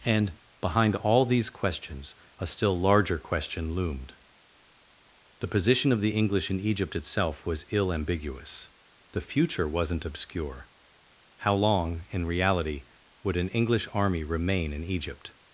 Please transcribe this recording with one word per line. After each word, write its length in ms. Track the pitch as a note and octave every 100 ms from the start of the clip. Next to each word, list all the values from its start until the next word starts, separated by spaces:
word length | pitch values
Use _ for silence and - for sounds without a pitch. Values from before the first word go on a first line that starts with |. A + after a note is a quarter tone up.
And, 300 | - A2 G2+ - - -
behind 340 | F2+ A2 A2
all 300 | F#2+ G#2+ A#2+
these 240 | B2 B2 A2
questions, 640 | - F#2+ E2 - C#2 C#2 - - -
a 80 | F2
still 320 | - G#2 F2+
larger 400 | F#2+ G2+ F#2 E2
question 540 | - E2 - - D#2+
loomed. 420 | E2+ F2+ C2+ C2 - - - - - - - - - - - - -
The 80 | F#2
position 440 | G#2 F#2 B2+ C#3+
of 100 | A2+
the 100 | G#2+
English 380 | G#2+ G#2+ G2 -
in 100 | F#2+
Egypt 360 | G#2 G2+ F2+
itself 500 | E2 - - E2+ D2+
was 200 | - E2 -
ill 240 | G#2 F#2+
ambiguous; 760 | E2 D#2 E2+ D2 C2 - - - - - - -
the 100 | -
future 460 | - C#3 D#3+ - D2+
wasn't 380 | E2 D#2+ E2
obscure; 600 | E2 D2 - F2 D2 C2 - - - - - - - -
how 160 | G#2
long, 500 | G2+ G#2+ G2 E2+ E2+ F2+
in 140 | F#2
reality, 580 | E2+ F2 F#2+ F2+ D#2 C#2+ - - - -
would 120 | G2+ F2
an 140 | F#2
English 380 | A#2 A#2 A2+ -
army 300 | G#2 G2+ F2
remain 480 | D2+ E2 E2+ F#2+ D#2+
in 120 | D2
Egypt? 480 | E2 F#2 D2+ - - - -